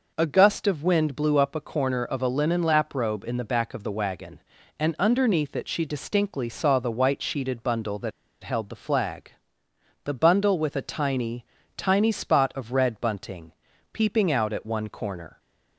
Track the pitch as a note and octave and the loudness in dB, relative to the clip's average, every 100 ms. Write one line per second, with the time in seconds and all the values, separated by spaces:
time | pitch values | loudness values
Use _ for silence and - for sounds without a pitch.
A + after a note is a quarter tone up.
0 | _ - E3 F#3 G3+ - G#3 D#3+ D#3+ E3+ | _ -2 2 8 6 6 -2 0 2 2
1 | D#3 C3 D3+ D3 C#3+ D3+ - D#3 C3 B2+ | 2 0 2 4 2 -2 -6 -2 0 0
2 | A#2+ B2+ B2+ C3 D3+ F3 E3 D3+ D3 C#3 | -2 -2 -2 0 0 0 2 2 0 -2
3 | A2+ G#2+ A2 B2 A2 A#2+ A#2 G#2 G#2 G#2 | -2 -2 -4 -6 -2 -2 -2 -6 -6 -2
4 | G2+ F2+ F2 D#2+ _ _ _ - D#3 D#3 | -2 -4 -12 -16 _ _ _ -4 -2 0
5 | G#3 B3 B3+ F3 D3 C3 - - D3+ D3 | 0 2 2 2 0 -6 -6 -6 -4 -6
6 | - G3+ G3+ - A#2+ - D3 C3+ A#2+ A2+ | -2 -2 -2 -4 -6 0 2 2 0 0
7 | C3 C#3 - D3 C3 A#2+ B2+ A#2 G#2+ G2+ | 0 0 -4 -4 -4 -4 -2 -2 -2 -4
8 | A2 - _ _ - B2 G#2 A#2+ - C#3 | -6 -10 _ _ -4 -4 -4 -12 -2 0
9 | G2 D#2+ - _ _ _ _ _ _ _ | 0 -6 -16 _ _ _ _ _ _ _
10 | - B2+ E3 G3 G3+ F3 D3+ C#3+ - - | -8 4 4 4 2 0 0 -2 -6 -4
11 | C#3+ C3+ A#2 A#2+ _ _ _ - - G3 | -2 0 -2 -6 _ _ _ -6 0 2
12 | A3 - - D3+ C3+ C#3 A2+ C3 B2+ A2+ | 2 -2 2 2 2 -4 -2 0 0 0
13 | A#2 G2+ - F2+ E2 _ _ _ _ - | -4 -4 -8 -12 -12 _ _ _ _ -2
14 | G#3+ A3 F#3+ C3 A2 G2+ G#2+ A2 G#2+ - | 0 2 2 2 0 -2 -4 -4 -4 -6
15 | G#2+ F#2 E2 - _ _ _ | -6 -6 -10 -18 _ _ _